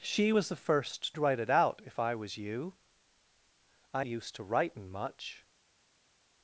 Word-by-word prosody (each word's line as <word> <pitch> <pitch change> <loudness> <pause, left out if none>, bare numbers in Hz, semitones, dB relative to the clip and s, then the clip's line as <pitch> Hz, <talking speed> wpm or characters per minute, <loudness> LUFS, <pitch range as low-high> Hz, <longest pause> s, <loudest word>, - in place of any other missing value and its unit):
She 210 +1 +4
was 210 -7 +5
the - - -3
first 150 0 0
write 140 -5 +3
it 115 - -3
out - - +5
if - - -17
I 120 0 +1
was 105 -3 -7
you." 115 - -6 1.2
"I 135 0 +1
used 115 -2 -6
to 110 - -9
writin' 105 - 0
much." 95 - -8
120 Hz, 150 wpm, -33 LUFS, 110-150 Hz, 1.2 s, was